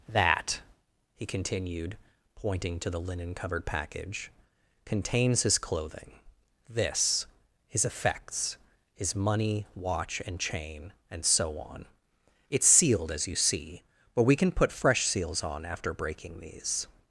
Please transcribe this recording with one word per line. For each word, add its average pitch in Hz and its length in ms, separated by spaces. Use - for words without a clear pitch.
"That," 92 540
he - 140
continued, 92 680
pointing 90 460
to 98 100
the 98 100
linen 87 360
covered 85 320
package, - 640
"contains 120 600
his 104 160
clothing; - 640
this, - 600
his - 180
effects: - 720
his 98 180
money, 107 600
watch 87 500
and 87 140
chain, 78 540
and 82 120
so 78 360
on. - 260
It's - 160
sealed, 113 460
as 76 160
you 92 80
see, 80 480
but 120 80
we 135 120
can 185 160
put - 200
fresh - 340
seals 80 380
on 78 220
after 85 280
breaking 80 460
these." - 480